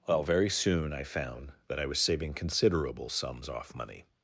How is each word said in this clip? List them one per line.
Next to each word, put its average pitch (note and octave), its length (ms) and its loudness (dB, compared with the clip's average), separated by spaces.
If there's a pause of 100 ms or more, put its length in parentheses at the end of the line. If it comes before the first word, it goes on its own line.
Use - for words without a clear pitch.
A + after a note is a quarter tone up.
"Well, D#2+ 160 4
very F2 280 4
soon E2 440 2
I C#2 100 -6
found C2+ 480 -6 (160)
that C#2+ 120 -4
I D2 60 0
was C#2 140 -2
saving D#2 340 0
considerable D#2+ 760 2
sums B1+ 380 -6
off A#1+ 280 -8
money. G#1+ 300 -10 (180)